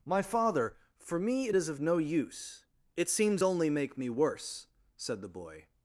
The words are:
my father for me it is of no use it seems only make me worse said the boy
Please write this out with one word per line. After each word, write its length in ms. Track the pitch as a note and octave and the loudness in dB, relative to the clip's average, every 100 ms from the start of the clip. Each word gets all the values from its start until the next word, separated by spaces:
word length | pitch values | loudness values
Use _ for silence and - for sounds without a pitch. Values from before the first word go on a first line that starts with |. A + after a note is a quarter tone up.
my 160 | - F#3+ | 0 0
father 560 | G3 A#3 A3+ D#3 A2+ - _ _ | 2 2 2 2 0 -4 _ _
for 220 | - E3+ | -6 -2
me 280 | G#3 C4 B3+ | 0 0 2
it 80 | |
is 160 | F#3+ D#3+ | 2 0
of 120 | C#3+ | -2
no 180 | D#3 E3+ | 2 2
use 680 | D3+ E3 A#2 - - - _ _ _ - | 2 0 0 -8 -14 -16 _ _ _ -4
it 140 | E3+ | -2
seems 340 | - G#3+ G3 | 2 2 4
only 280 | F#3 F3+ D#3+ | 2 2 2
make 280 | D3 C3+ - | 0 -4 -4
me 120 | B2+ | -4
worse 580 | A#2 D3+ - - - - _ _ _ | 2 0 0 -10 -12 -16 _ _ _
said 260 | - G#2+ | -6 -6
the 60 | G2 | -8
boy 380 | F2+ E2 D#2 - _ | -12 -14 -16 -20 _